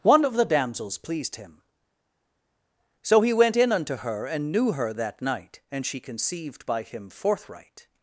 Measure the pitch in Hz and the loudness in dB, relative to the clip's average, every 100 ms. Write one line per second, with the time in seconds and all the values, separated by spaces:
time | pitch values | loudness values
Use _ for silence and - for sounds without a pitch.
0 | 190 220 247 226 226 151 127 117 104 - | 8 6 4 0 2 2 0 -6 -8 -10
1 | - 165 127 - 95 76 _ _ _ _ | -8 -8 -8 -10 -16 -20 _ _ _ _
2 | _ _ _ _ _ _ _ _ _ _ | _ _ _ _ _ _ _ _ _ _
3 | - 220 233 226 233 233 247 202 151 131 | 4 6 6 4 4 4 2 2 -2 -6
4 | 123 107 127 151 147 190 254 139 113 110 | -6 -6 -6 -4 -2 0 0 0 -4 -4
5 | 110 - 131 117 87 - _ 139 131 135 | -6 -4 -6 -6 -10 -20 _ -8 -6 -8
6 | - 113 - 175 156 - - 117 110 113 | -10 -8 -6 -6 -10 -12 -6 -6 -6 -12
7 | 98 - 202 208 - 87 - - _ _ | -14 -6 -2 -2 -6 -20 -20 -20 _ _